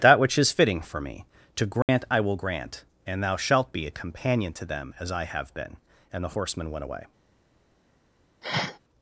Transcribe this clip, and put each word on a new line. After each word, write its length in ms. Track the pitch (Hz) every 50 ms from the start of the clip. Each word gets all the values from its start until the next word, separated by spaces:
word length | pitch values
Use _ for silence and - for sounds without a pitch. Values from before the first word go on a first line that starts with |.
"That 180 | - 123 139 113
which 200 | 135 127 - 151
is 120 | 139 -
fitting 300 | - - 165 113 92 80
for 180 | 78 - - 78
me 260 | 71 65 53 - - _ _ - - _ _
to 120 | - 113
grant 380 | 101 - 117 127 - 127 123 - -
I 100 | 131 113
will 180 | 104 101 101
grant, 480 | 90 - 95 90 73 60 58 - - - _ _ _ _
and 160 | 95 92 95
thou 140 | 101 95 95
shalt 380 | 92 - - 139 131 127 -
be 120 | - 85 78
a 60 | 73
companion 640 | - - - 85 82 - - 131 123 117 101 87
to 120 | 82 - 92
them 300 | 82 76 73 69 65 - -
as 100 | 92 87
I 140 | 92 87 82
have 280 | 85 - 76 71 - _
been." 200 | 80 67 - - - _ _ _ _ _ _
And 100 | - 92
the 160 | 90 85 - 107
horseman 320 | 95 - - 90 82 78
went 140 | 76 76
away. 240 | 69 64 62 50 - - _ _ _ _ _ _ _ _ _ _ _ _ _ _ _ _ _ _ _ _ _ _ _ _ _ _ - - - - - - - - _ _ _ _